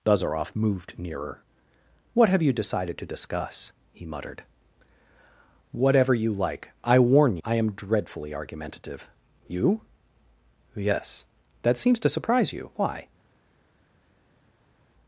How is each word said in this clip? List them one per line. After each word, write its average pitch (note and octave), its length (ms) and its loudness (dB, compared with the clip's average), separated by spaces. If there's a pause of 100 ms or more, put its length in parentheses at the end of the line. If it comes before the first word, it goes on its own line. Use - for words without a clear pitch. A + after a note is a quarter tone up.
Bazarov E2 520 2
moved G#2 420 -2
nearer. D2 460 -8 (720)
"What A3+ 140 6
have F3+ 120 2
you D3+ 100 2
decided F#2+ 460 -2
to - 80 -10
discuss?" - 680 -6 (220)
he F2+ 120 -14
muttered. - 380 -10 (1300)
"Whatever C3 440 4
you A2 180 0
like. F2+ 380 -4 (120)
I B2 140 6
warn B2+ 480 6
I A#2 100 0
am A2 160 0
dreadfully F#2+ 600 -4
argumentative." D#2 760 -10 (400)
"You?" B2 340 0 (920)
"Yes. - 500 -2 (360)
That B2 160 2
seems B3 220 2
to C3+ 100 2
surprise A3 420 0
you. B1+ 240 -10
Why?" - 320 -4 (2000)